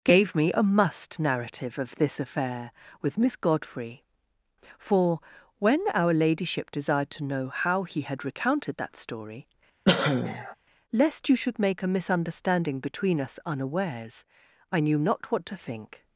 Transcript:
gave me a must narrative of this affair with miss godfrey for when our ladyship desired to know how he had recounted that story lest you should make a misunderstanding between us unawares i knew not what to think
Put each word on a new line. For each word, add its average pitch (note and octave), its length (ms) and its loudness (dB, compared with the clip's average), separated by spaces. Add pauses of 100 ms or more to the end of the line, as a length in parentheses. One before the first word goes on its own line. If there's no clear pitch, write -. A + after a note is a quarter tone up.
gave F3+ 300 6
me D#3 200 4
a A#3 100 2
must G3 560 2
narrative B2+ 580 -4
of C3 180 -6
this - 240 0
affair B2 520 -6 (300)
with D3 160 -2
miss A#3+ 180 2
godfrey C3+ 680 -4 (720)
for F3+ 420 2 (400)
when A#3 200 4 (140)
our E3+ 200 4
ladyship D#3+ 580 0
desired C#3+ 400 -2
to - 120 -8
know C3+ 260 -4
how F3+ 340 -2
he E3+ 180 -6
had C3+ 240 -8
recounted C4 520 -2
that - 180 -10
story A2 500 -12 (1400)
lest C4+ 380 2
you C4+ 60 8
should - 240 -4
make G3 240 0
a F#3 40 0
misunderstanding E3+ 920 0
between D#3 420 0
us - 240 -8
unawares C3+ 800 -4 (460)
i F#3 80 2
knew D3+ 180 4
not D#3+ 340 0
what A3 160 0
to G#3 80 -8
think A2+ 480 -12 (120)